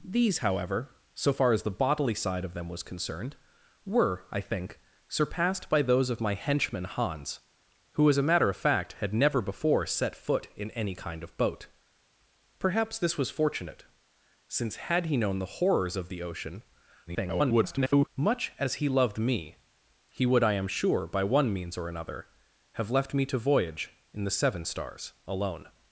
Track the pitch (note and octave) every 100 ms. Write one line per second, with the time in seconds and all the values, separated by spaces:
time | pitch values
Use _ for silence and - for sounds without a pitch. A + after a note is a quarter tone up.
0 | F#3 A3+ A#3 - G#2+ F#2+ F#2 G2 C3+ -
1 | _ - C#3+ C3+ B2+ A2 G#2+ F#2 C3+ D3+
2 | C3+ G#2+ G2 F#2 F2+ F2+ E2+ E2+ - F2+
3 | - E2 A#2 - _ _ _ _ - A3+
4 | C3 F2+ - G#2 - G2 F2 - _ _
5 | _ - D3+ - F3 F#3+ - D3+ A#2+ B2+
6 | B2+ A#2 A2+ G2 - C#3+ - G2 F2+ -
7 | A2 D#2 D2 - _ _ _ _ _ -
8 | D3+ C#3 C#3+ E3+ G#2+ - D3+ A2+ - -
9 | G2+ G#2+ C#3+ C#3+ G2 - D#3 B2 E2 -
10 | A#2 - - C#3 - - G#2+ A#2+ G#2 F2+
11 | - E2 E2 - A#2 - - _ _ _
12 | _ _ _ _ _ _ F#3 G3 A3 -
13 | E3+ - B2+ - D3+ - E2+ - - _
14 | _ _ _ _ _ - A#2 - - F3
15 | E3 C#3 G#2 F#2+ F#2 - F#3 D3 F2+ F#2+
16 | F2 F2+ F2 E2+ - F2+ - _ _ -
17 | - E2+ F2+ F2+ C3 A2+ F#2+ - - C#3+
18 | C3+ - E3 B3+ - - C3+ - C#3+ C3
19 | B2 G#2+ A#2 A2+ D#2 - _ _ _ _
20 | _ - B2+ B2 A2 G2+ F#2+ - G3 A2+
21 | E2+ G2 G2+ C3+ C3+ G2 F2 F#2 E2+ E2+
22 | E2 D2 - _ _ _ _ - G#2+ C3
23 | C3+ C#3 C3+ B2+ A#2+ C#3 E2+ D#2 - _
24 | _ G#2 G2+ - - G2 E2 - C2+ -
25 | - _ - F#2+ G2+ D#2+ D#2+ _ _